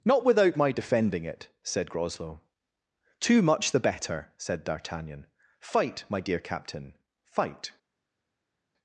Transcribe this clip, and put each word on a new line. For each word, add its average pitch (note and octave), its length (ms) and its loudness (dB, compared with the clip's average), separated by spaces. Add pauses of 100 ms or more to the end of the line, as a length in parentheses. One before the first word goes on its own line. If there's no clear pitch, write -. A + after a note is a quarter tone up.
"Not C4 220 4
without G3+ 320 6
my C#3+ 140 4
defending A2 540 0
it," - 240 -10 (120)
said F2 300 -4
Groslow. E2 520 -8 (800)
"Too A#3 220 4
much D#3 300 2
the C3+ 80 2
better," F2+ 580 -4
said E2+ 260 -6
D'Artagnan. D#2 640 -8 (320)
"Fight, - 520 -4
my G2 100 -2
dear F2 180 -2
captain, D2 600 -10 (260)
fight. - 480 -6 (1120)